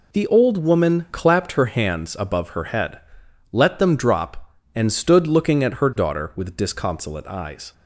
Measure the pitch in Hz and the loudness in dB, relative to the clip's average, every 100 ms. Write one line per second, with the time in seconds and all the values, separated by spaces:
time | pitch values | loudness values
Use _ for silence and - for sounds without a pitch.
0 | _ 202 202 220 247 196 160 170 170 170 | _ -4 2 4 4 2 2 4 4 2
1 | 165 - 165 175 175 - 123 123 101 82 | -2 0 4 4 0 -2 0 0 -2 -2
2 | 82 - 95 90 85 85 82 113 82 - | -6 -8 -4 -4 -4 -8 -6 -4 -4 -8
3 | _ - - _ _ 110 160 - 190 147 | _ -20 -20 _ _ 0 0 2 0 2
4 | 123 90 82 - - _ _ 113 110 - | 2 0 -2 -10 -16 _ _ -2 -2 0
5 | - 175 160 156 160 147 127 - 139 120 | 4 4 4 0 2 0 0 0 -2 0
6 | 82 76 78 - 90 - 95 - 98 82 | -2 -2 -8 -8 -10 -4 -6 -4 -6 -6
7 | - 76 - 95 80 69 - _ | -10 -12 -10 -10 -10 -14 -20 _